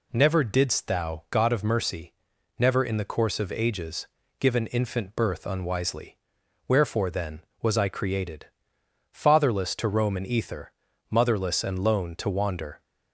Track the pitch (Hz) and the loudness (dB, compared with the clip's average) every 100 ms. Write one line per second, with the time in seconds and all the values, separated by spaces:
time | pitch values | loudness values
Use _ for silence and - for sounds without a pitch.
0 | _ 117 147 160 120 127 135 - - 92 | _ 2 4 4 2 2 2 -2 -2 -2
1 | 82 80 _ 117 117 117 107 117 - 85 | -2 -6 _ 2 2 2 0 0 -2 -8
2 | 90 _ _ _ _ - 123 127 127 107 | -12 _ _ _ _ 0 2 4 0 -2
3 | 101 - 110 - 95 - 117 98 82 76 | -2 0 0 0 -4 -2 -2 -2 -8 -8
4 | - _ _ _ 131 117 113 120 123 120 | -14 _ _ _ 2 2 0 -2 0 -2
5 | 95 - 110 87 - 95 87 90 90 80 | -4 -2 0 0 -4 -4 -2 -4 -4 -8
6 | 85 _ _ _ _ _ - 131 147 113 | -14 _ _ _ _ _ 2 2 4 0
7 | 95 90 80 80 _ _ 113 107 98 - | -2 -2 -6 -8 _ _ 0 2 0 -2
8 | 95 98 90 76 - _ _ _ _ _ | -2 -2 -4 -8 -18 _ _ _ _ _
9 | _ - 151 151 139 101 92 - 110 107 | _ 0 4 6 4 2 -2 -2 0 2
10 | 107 98 95 120 - 76 73 _ _ _ | 0 -2 0 -2 -2 -10 -12 _ _ _
11 | _ 110 120 107 92 - 107 92 104 107 | _ 2 2 2 0 -2 -2 0 2 2
12 | 85 82 110 95 101 90 76 - _ _ | -2 -6 -4 -2 -2 -4 -8 -12 _ _
13 | _ | _